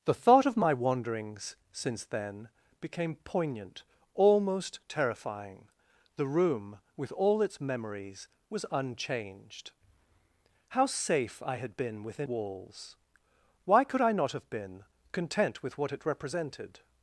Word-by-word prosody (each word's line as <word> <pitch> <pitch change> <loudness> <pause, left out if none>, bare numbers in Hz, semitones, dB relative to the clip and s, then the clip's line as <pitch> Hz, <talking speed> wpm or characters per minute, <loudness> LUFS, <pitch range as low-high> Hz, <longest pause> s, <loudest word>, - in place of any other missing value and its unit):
The - - +3
thought 260 +3 +9
of 255 -4 0
my 165 -8 +5
wanderings 115 -5 -3
since - - -5
then 105 +2 -7 0.3
became 165 -1 -5
poignant, 135 - -4 0.3
almost 195 -2 +5
terrifying. 100 -2 -4 0.5
The 145 - 0
room, 135 - +1 0.2
with 140 -4 -6
all 205 +3 +3
its 195 - -4
memories, 105 -7 -7 0.2
was 210 -1 -5
unchanged. 120 - -5 1.0
How 260 +2 +4
safe 125 - 0
I 130 -1 -3
had 130 +1 -9
been 110 -3 -5
within 140 +5 -7
walls! 105 -8 -8 0.7
Why 220 +7 +8
could 260 -1 0
I 230 -1 +6
not 140 - +1
have - - -9
been, 95 -2 -9 0.3
content 185 0 -1
with 130 - -6
what 145 -1 -2
it 140 - -8
represented? 155 0 -5
135 Hz, 130 wpm, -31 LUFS, -, 1.0 s, thought